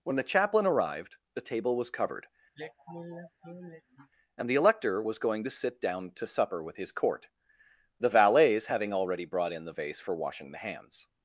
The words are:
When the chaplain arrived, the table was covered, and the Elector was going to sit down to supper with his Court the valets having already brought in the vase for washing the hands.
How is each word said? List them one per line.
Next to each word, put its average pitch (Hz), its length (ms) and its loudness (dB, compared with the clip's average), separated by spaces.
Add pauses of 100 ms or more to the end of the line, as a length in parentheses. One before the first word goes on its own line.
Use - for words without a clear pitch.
When 135 120 -2
the 135 80 0
chaplain 202 420 2
arrived, 90 520 0 (180)
the - 100 -8
table 120 320 -2
was 120 140 -4
covered, - 340 -4 (2000)
and 120 140 -6
the 131 40 2
Elector 135 480 4
was 110 200 -4
going 110 240 0
to 127 60 -4
sit - 300 -6
down 92 320 -4
to - 140 -8
supper 98 360 0
with 80 160 -10
his 92 140 -8
Court - 380 -2 (720)
the 120 100 2
valets 110 560 6
having 104 300 -2
already 90 300 -2
brought 87 280 -2
in 82 120 -8
the 82 80 -10
vase 73 260 -6
for 95 160 -4
washing 71 380 -6
the 76 40 -14
hands. - 500 -12 (180)